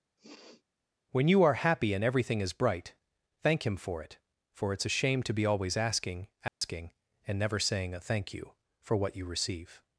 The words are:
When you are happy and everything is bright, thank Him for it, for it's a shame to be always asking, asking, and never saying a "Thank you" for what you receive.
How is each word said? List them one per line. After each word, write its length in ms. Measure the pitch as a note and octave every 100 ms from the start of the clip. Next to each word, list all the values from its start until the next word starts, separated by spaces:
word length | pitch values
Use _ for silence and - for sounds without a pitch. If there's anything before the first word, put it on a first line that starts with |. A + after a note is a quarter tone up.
| _ _ - - - - _ _ _ _ _
When 140 | B2+ D3+
you 160 | G3
are 240 | D#3+ A#2+ E3
happy 260 | E3 A2
and 120 | G2
everything 360 | A2+ B2+ A#2 A2
is 120 | F#2+
bright, 420 | - B2 F2+ - _ _ _ _ _
thank 240 | D3+ D#3 A#2
Him 100 | G2
for 240 | - E2
it, 180 | D2+ - _ _ _
for 200 | - G2+
it's 140 | G2 A2
a 80 |
shame 300 | - C3+ C3
to 100 | A#2+
be 100 | G#2+
always 320 | G#2 G#2 F#2 G#2+
asking, 520 | A2+ G2+ - F2+ G2 _
asking, 480 | - _ - E2+ E2+ _ _ _ -
and 100 | G2+
never 220 | G#2+ G#2
saying 380 | - G2+ F#2 F2+
a 40 |
"Thank 320 | - G#2+ F#2+
you" 200 | - - _ _ _
for 160 | - G#2+
what 200 | G2 G2
you 100 | F2
receive. 560 | F2 - F2 E2+ - _